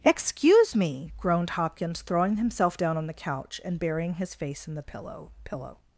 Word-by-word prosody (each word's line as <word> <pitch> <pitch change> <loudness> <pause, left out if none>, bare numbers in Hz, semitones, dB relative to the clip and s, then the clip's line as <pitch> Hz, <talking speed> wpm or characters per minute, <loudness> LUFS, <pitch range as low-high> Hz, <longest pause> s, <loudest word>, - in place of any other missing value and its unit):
"Excuse 335 - +6
me!" 160 -6 -1
groaned 175 -2 +1
Hopkins, 170 0 -3
throwing 185 +4 +1
himself 200 -6 0
down 165 -3 0
on 155 0 -4
the 160 - -8
couch 135 -3 -7
and 175 -2 -4
burying 165 +1 -2
his 185 0 -6
face 145 -2 -8
in 155 - -9
the 150 - -9
pillow - - -14
pillow. - - -11
170 Hz, 180 wpm, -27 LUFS, 160-185 Hz, -, Excuse